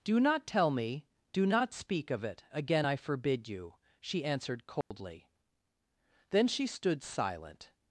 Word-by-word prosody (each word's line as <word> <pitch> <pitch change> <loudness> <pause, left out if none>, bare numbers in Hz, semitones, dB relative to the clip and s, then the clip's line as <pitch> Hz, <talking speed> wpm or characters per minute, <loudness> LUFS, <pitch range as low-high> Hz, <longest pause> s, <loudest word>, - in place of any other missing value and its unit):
'Do 220 +3 +4
not 295 +3 +4
tell 175 -7 +4
me 130 +3 -3 0.3
do 190 +1 +3
not 230 +5 +4
speak 160 -6 -4
of 125 -5 -2
it 105 -6 -7
again 150 0 +2
I 140 0 +3
forbid 130 -4 -2
you,' 90 -4 -10 0.3
she 175 -6 -3
answered 130 -5 -3
coldly. 95 -5 -8 1.0
Then 210 +5 +6
she 270 +2 +1
stood 175 - -1
silent. 85 -5 -5
145 Hz, 150 wpm, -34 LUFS, -, 1.0 s, Then